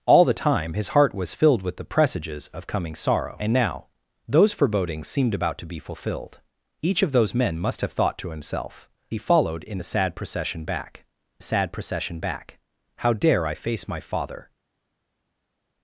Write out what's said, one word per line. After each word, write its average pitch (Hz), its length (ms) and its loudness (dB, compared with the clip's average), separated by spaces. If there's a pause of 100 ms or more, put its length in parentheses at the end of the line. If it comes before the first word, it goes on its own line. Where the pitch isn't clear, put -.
All 156 180 8
the 127 80 2
time 85 400 0
his 104 160 0
heart 143 240 4
was 92 220 -2
filled 139 260 4
with 90 160 -4
the 87 80 -10
presages 80 640 -2
of - 180 -12
coming 85 280 -4
sorrow; 95 440 -2
and 107 140 0
now. 104 340 -2 (400)
those 165 260 4
forebodings 90 540 0
seemed 123 280 2
about 85 240 -2
to 85 80 -10
be 82 100 -8
fulfilled. 80 640 -8 (420)
Each 180 220 2
of 156 80 0
those 120 240 4
men 101 240 0
must 104 220 -2
have 95 100 -2
thought - 280 0
to 90 120 -8
himself, - 580 -6 (200)
he 110 80 -4
followed 95 460 2
in 101 140 -6
the 92 80 -2
sad 95 320 0
procession 82 480 -4
back 82 420 -8 (360)
sad 98 300 0
procession 87 460 -6
back," 82 400 -8 (400)
How 120 140 2
dare 110 320 2
I 78 120 -2
face - 320 -4
my 98 100 -4
father? - 520 -8 (1300)